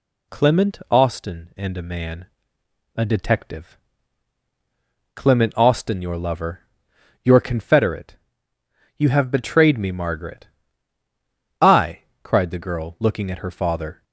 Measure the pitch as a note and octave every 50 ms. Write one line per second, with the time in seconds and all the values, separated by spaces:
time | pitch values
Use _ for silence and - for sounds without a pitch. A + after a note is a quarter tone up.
0 | _ _ _ _ _ _ - - C#3+ D3 D#3+ F3 G3+ G3+ - - - _ A#2+ B2
1 | C3+ B2+ - - - G#2+ F2 E2 E2 - _ - G2 F#2+ F2+ F2+ E2+ F2 F2 E2
2 | E2+ E2 E2 E2+ F2 _ _ _ _ _ _ _ _ _ _ _ _ _ _ -
3 | A2+ G2+ A2 G2 - - A2+ - - _ - F#2 F2 _ _ _ _ _ _ _
4 | _ _ _ _ _ _ _ _ _ _ _ _ _ _ _ _ _ _ _ _
5 | _ _ _ - - C3+ B2+ A#2+ A#2 G#2+ - A2+ A2+ B2+ B2 - - - G#2+ F#2
6 | F2+ F2 F2 E2+ F2 E2+ E2 E2+ E2+ E2 F2 - _ _ _ _ _ _ _ _
7 | _ _ _ _ _ B2+ B2+ B2 - - A#2+ A2+ - _ D#3 D3 A#2 F2+ D#2+ D#2+
8 | - - - _ _ _ _ _ _ _ _ _ _ _ _ _ _ _ _ _
9 | D3 C#3 C3 C#3+ C3+ B2+ B2+ C3 - - - E3 D#3+ D#3 C#3+ A2+ G2 F#2+ F2+ F2+
10 | F2 E2+ E2+ D#2+ F2+ E2 - _ - _ _ _ _ _ _ _ _ _ _ _
11 | _ _ _ _ _ _ _ _ _ _ _ _ D#3 F#3 F#3+ B2+ D#2+ D#2+ F2 _
12 | _ _ _ _ _ - - G#2 F#2 E2+ F2+ F2 - F#2 F2 E2 D#2+ E2+ E2+ _
13 | A2 A2 - - G2+ F#2 F2 - - F#2 - _ - E2+ E2+ E2 D#2+ D#2 D2+ _
14 | _ _